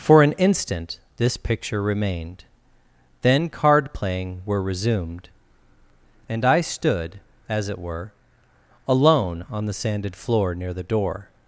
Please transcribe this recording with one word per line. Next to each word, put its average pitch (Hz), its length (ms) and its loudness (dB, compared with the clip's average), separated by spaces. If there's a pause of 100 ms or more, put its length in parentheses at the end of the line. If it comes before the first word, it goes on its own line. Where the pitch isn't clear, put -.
For 151 220 6
an 147 100 4
instant 135 640 -2 (220)
this 120 180 0
picture - 420 -4
remained; 98 680 -4 (760)
then 139 280 4
card 147 440 2
playing 92 540 -4
were 101 120 2
resumed, 92 720 -2 (960)
and 113 160 -4
I 139 180 6
stood, 95 580 -2 (300)
as 107 180 -2
it 98 120 -8
were, 87 340 -8 (760)
alone 131 640 4
on 107 140 -4
the 104 80 -4
sanded 101 420 -4
floor 101 400 0
near 90 180 -6
the 90 140 -8
door. 101 440 -4 (160)